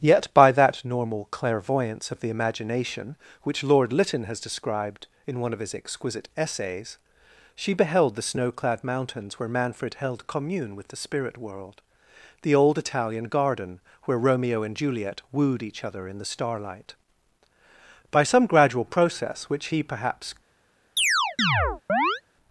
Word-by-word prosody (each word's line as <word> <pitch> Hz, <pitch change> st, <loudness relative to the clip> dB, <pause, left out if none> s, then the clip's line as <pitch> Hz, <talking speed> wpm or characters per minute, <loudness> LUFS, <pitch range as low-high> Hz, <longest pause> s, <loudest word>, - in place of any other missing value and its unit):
Yet, 155 Hz, +1 st, +6 dB
by 135 Hz, -2 st, +11 dB
that 135 Hz, -1 st, +5 dB
normal 115 Hz, -5 st, -4 dB
clairvoyance 115 Hz, 0 st, -2 dB
of -, -, -10 dB
the 120 Hz, -, -3 dB
imagination 115 Hz, +3 st, -4 dB, 0.3 s
which 145 Hz, 0 st, -3 dB
Lord 135 Hz, -4 st, +5 dB
Lytton 145 Hz, -4 st, +1 dB
has 115 Hz, -1 st, -8 dB
described 105 Hz, -2 st, -6 dB, 0.2 s
in 135 Hz, -4 st, -6 dB
one 120 Hz, -1 st, -3 dB
of 115 Hz, -, -6 dB
his 110 Hz, -4 st, -7 dB
exquisite -, -, -7 dB
essays, 100 Hz, -12 st, -5 dB, 0.6 s
she 200 Hz, -, -2 dB
beheld 180 Hz, -, +3 dB
the 115 Hz, -, -6 dB
snow 125 Hz, +1 st, -1 dB
clad 120 Hz, -2 st, -3 dB
mountains 125 Hz, -5 st, -6 dB
where 120 Hz, -2 st, -5 dB
Manfred 125 Hz, -1 st, -3 dB
held 130 Hz, -4 st, -6 dB
commune 150 Hz, -, -5 dB
with 100 Hz, -, -16 dB
the -, -, -15 dB
spirit 135 Hz, -4 st, -5 dB
world, 95 Hz, -3 st, -14 dB, 0.6 s
the 150 Hz, -, +2 dB
old 145 Hz, +2 st, +6 dB
Italian 115 Hz, -7 st, -3 dB
garden 120 Hz, -10 st, -1 dB, 0.2 s
where 130 Hz, -3 st, 0 dB
Romeo 125 Hz, -3 st, +2 dB
and 110 Hz, 0 st, -6 dB
Juliet 120 Hz, -9 st, -4 dB
wooed 135 Hz, -4 st, +1 dB
each 105 Hz, -, -10 dB
other 95 Hz, -1 st, -9 dB
in 95 Hz, +2 st, -12 dB
the 105 Hz, -, -11 dB
starlight. 105 Hz, -5 st, -6 dB, 1.2 s
By 150 Hz, -, +7 dB
some 250 Hz, +11 st, +6 dB
gradual 145 Hz, -, +6 dB
process, 170 Hz, -1 st, 0 dB
which 145 Hz, +1 st, -4 dB
he 160 Hz, -2 st, 0 dB
perhaps 150 Hz, -, -6 dB
125 Hz, 145 wpm, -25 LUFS, 110-140 Hz, 1.2 s, by